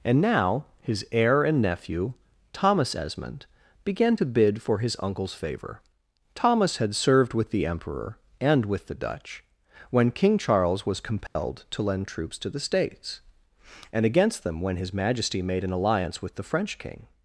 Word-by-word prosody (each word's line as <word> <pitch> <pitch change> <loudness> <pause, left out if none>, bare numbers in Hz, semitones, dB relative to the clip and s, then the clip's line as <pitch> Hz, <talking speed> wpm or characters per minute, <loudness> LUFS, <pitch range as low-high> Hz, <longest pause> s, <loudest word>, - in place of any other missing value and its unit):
And 125 +5 +4
now, 150 - +2
his 110 -9 -4
heir 115 +5 +5
and 155 -4 +3
nephew, 90 +2 -2 0.4
Thomas 195 -9 +3
Esmond, 60 -1 -8 0.4
began 230 +4 +3
to 210 - +1
bid 110 -3 +3
for 105 - 0
his 115 -1 -1
uncle's 95 -1 -4
favor. - - -9 0.5
Thomas 230 -7 +3
had 105 -3 -1
served 130 -1 +5
with 115 -1 -1
the 100 -6 0
Emperor, 85 -1 -7 0.2
and 135 -3 +4
with 100 -3 -4
the - - -8
Dutch, - - -9 0.5
when 120 -1 +5
King 195 - +4
Charles 95 - +2
was 100 -2 -2
compelled 110 -4 -6
to - - -4
lend 95 -1 -2
troops 80 -3 -7
to - - -6
the - - -7
States; - - -2 0.7
and 115 +1 0
against 185 - +3
them, 80 -2 -4
when 95 0 -2
his 90 +1 -6
Majesty 105 0 -1
made 90 +1 -2
an 95 - -3
alliance 95 -2 0
with - - -9
the - - -8
French - - -3
King. - - -14
110 Hz, 170 wpm, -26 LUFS, 95-135 Hz, 0.7 s, heir